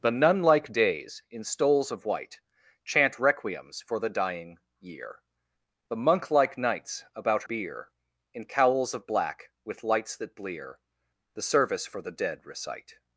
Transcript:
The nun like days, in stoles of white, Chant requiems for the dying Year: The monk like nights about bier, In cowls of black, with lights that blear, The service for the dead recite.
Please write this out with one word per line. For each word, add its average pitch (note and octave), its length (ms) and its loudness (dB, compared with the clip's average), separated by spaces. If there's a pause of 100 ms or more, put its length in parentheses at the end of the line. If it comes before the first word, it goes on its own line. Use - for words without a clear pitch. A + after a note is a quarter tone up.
The A#2+ 80 2
nun D3+ 320 4
like D3+ 320 4
days, F2+ 560 2
in A2+ 140 -12
stoles C#3+ 480 2
of A2 140 -10
white, F2+ 340 -4 (440)
Chant C#3 360 2
requiems F#2 640 -2
for A2 160 -4
the A2 100 -2
dying F2+ 480 -4 (220)
Year: D2 420 -14 (680)
The A#2 60 -4
monk D3+ 360 0
like C#3 260 4
nights A#2 480 -4 (100)
about G#2+ 280 0
bier, E2+ 480 -8 (420)
In A2+ 120 -12
cowls C3 500 2
of A2 100 -10
black, F2+ 460 -2 (140)
with - 180 -8
lights A2 340 0
that - 200 -10
blear, D#2+ 440 -10 (560)
The G#2+ 60 -8
service A#2 440 0
for G2 160 -10
the F2+ 100 -8
dead E2 320 -4
recite. - 540 -12 (180)